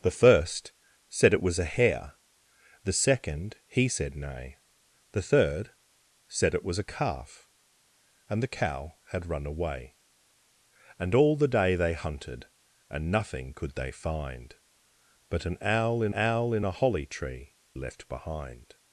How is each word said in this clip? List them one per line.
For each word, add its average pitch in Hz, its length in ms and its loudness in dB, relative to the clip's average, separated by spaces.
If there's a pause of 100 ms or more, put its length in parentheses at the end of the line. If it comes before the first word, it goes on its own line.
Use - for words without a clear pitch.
The 92 100 2
first 101 600 6 (380)
said - 240 6
it 92 80 2
was 87 180 0
a 87 60 0
hare. 92 480 0 (720)
The 95 100 -2
second, 95 640 -2 (100)
he 127 200 2
said 73 280 -4
nay; 65 420 -10 (540)
The 104 100 -2
third 95 500 0 (560)
said - 280 0
it - 80 -2
was 87 160 -2
a 104 40 -4
calf. - 680 -6 (800)
And 107 120 0
the 131 60 0
cow 76 480 -4 (140)
had 87 180 -6
run 73 180 -4
away. 73 500 -6 (1040)
And 90 160 -2
all 151 220 6
the 147 120 2
day 98 280 4
they 85 180 2
hunted, 76 540 -8 (420)
And 78 220 -4
nothing 69 420 -4
could 71 220 -8
they 65 160 -6
find 67 640 -8 (720)
But - 160 -4
an 85 160 -4
owl 113 400 0
in 104 120 0
owl 117 400 0
in 104 120 0
a 98 80 0
holly 90 340 0
tree, 64 500 -10 (200)
Left 65 320 -10
behind. 64 680 -10 (200)